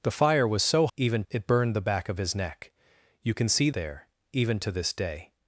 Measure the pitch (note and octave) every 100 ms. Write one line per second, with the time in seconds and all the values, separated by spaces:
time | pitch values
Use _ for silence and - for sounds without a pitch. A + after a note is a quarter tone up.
0 | B2+ - D3+ D#3 A#2 G#2+ - D#3+ E3 -
1 | B2 A2+ G2+ A#2+ - B2 A#2+ G#2+ G2 G2
2 | - F#2 F#2 G2 F2+ - - _ _ _
3 | _ _ A#2 G#2+ A2 - D3 G#2 D#2+ D2
4 | _ _ _ C3+ A#2 A2 - F2+ E2+ -
5 | F#2 D2+ - _